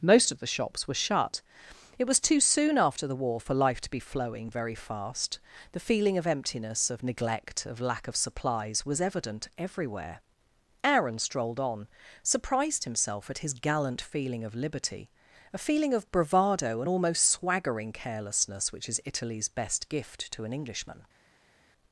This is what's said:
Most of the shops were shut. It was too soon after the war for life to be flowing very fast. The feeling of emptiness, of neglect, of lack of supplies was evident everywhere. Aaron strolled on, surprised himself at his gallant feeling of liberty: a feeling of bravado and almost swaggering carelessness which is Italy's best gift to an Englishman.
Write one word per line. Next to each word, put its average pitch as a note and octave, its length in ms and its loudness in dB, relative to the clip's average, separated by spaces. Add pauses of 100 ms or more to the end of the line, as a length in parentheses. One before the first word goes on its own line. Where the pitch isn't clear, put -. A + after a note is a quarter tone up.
Most G3+ 300 10
of C#3 80 -10
the B2 80 -8
shops - 400 -4
were C3+ 80 -2
shut. - 460 2 (580)
It B3 80 2
was C4 120 4
too D#4 200 4
soon D4 400 4
after D3+ 260 2
the C3+ 100 -2
war B2 240 0
for - 140 -2
life C3 280 4
to - 80 -8
be C3 100 -4
flowing A2+ 500 -4
very A#2 240 -4
fast. A2 640 -6 (360)
The F3 60 -6
feeling G#3 380 2
of E3 80 0
emptiness, B2 640 0
of B2 140 -4
neglect, A#2 640 -2
of A2+ 120 -8
lack B2 280 -2
of B2 80 -8
supplies A2 680 -2
was C#3+ 160 -2
evident D#3 500 -2 (100)
everywhere. G2+ 640 -6 (600)
Aaron F#3 360 4
strolled A#2 400 -2
on, A#2 280 -2 (360)
surprised C#4+ 600 2
himself - 440 -2
at C3+ 100 -6
his D3 140 -4
gallant C#3 480 0
feeling B2+ 420 -4
of A2 120 -8
liberty: B2 560 -4 (420)
a F#3+ 60 -8
feeling D4+ 340 2
of G#3+ 180 -2
bravado F3 680 4
and D3+ 80 0
almost F3 380 2
swaggering C3 680 0
carelessness G#2 800 -4
which - 160 -10
is A2+ 180 -4
Italy's A2+ 440 -6
best - 400 -4
gift - 420 -8
to A2 140 -8
an A2+ 80 -6
Englishman. B2+ 500 -8 (880)